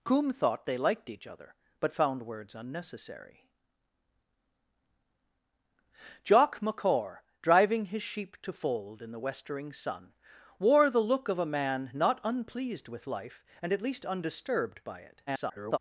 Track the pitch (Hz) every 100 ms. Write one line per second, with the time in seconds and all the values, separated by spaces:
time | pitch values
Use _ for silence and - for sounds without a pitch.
0 | - 269 294 247 131 113 - 123 151 220
1 | - 104 110 90 73 _ _ _ 151 -
2 | 147 131 117 110 101 110 123 160 170 -
3 | - 80 50 - _ _ _ _ _ _
4 | _ _ _ _ _ _ _ _ _ _
5 | _ _ _ _ _ _ _ _ _ _
6 | - - - 214 285 - 214 208 196 135
7 | 101 90 _ _ 165 175 202 226 196 208
8 | - - 190 - - - 147 117 101 107
9 | 113 117 131 135 - 143 147 - 139 90
10 | 92 _ _ - - _ 202 294 285 233
11 | 214 262 262 180 160 147 139 131 131 139
12 | 180 - 220 254 226 240 262 185 - 117
13 | 135 107 110 - _ - 170 190 240 254
14 | - 185 170 - - 226 113 - - 90
15 | 87 - - 135 113 - 104 135